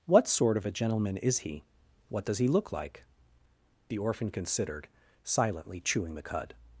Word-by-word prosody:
"What 205 +7 +8
sort 110 -2 +5
of 105 - -4
a 105 - -1
gentleman 110 -4 0
is 125 +5 +3
he? 75 -1 -9 0.5
What - - -4
does 105 - -1
he 125 - +4
look 190 +10 +3
like?" 75 -2 -8 0.8
The - - -3
orphan 110 +1 -2
considered, 90 -3 -2 0.4
silently 85 +3 0
chewing 85 -3 0
the 75 - -10
cud. - - -7
105 Hz, 170 wpm, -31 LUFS, 90-115 Hz, 0.8 s, What